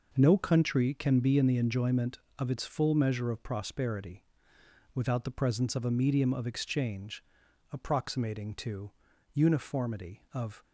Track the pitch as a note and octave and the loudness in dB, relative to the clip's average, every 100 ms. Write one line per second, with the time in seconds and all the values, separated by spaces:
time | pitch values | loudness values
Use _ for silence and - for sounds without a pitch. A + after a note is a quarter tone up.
0 | _ - C#3 F#3+ - E3 D#3 C3+ B2 C#3+ | _ 4 6 6 4 4 4 2 0 0
1 | C#3+ C3 C3 C#3 C3 B2 A#2 B2 B2 B2+ | 2 4 4 4 4 2 0 0 0 0
2 | A#2+ - _ - B2+ B2+ - - D#3 D#3 | 0 -6 _ -6 -4 -4 -6 -2 2 4
3 | C3+ B2 A#2+ A2+ - A2+ - - B2 G#2 | 2 0 -2 -6 -6 -6 -6 -4 -4 -4
4 | F#2+ F#2 _ _ _ _ - _ _ B2+ | -8 -16 _ _ _ _ -20 _ _ -4
5 | A#2+ B2 B2+ - C3 A2 B2 C3 A#2+ A#2+ | -2 -2 -4 -2 -2 0 -2 -2 0 2
6 | C3+ C#3 C3 B2+ A#2 - - D3+ B2 G2 | 2 2 2 0 -4 -8 -6 -4 -4 -6
7 | G2+ - _ _ _ _ _ C#3 - C#3+ | -10 -14 _ _ _ _ _ -14 -2 -2
8 | - C3 A2+ G#2+ G#2 A2 A#2+ G2+ G2+ _ | -2 -4 -4 -4 -8 -8 -8 -8 -10 _
9 | _ _ _ C#3+ D#3+ D#3 - C3+ A#2+ A2 | _ _ _ 2 2 2 -2 -4 -4 -6
10 | F2 G#2 _ C3 A2+ - _ | -10 -16 _ -8 -8 -10 _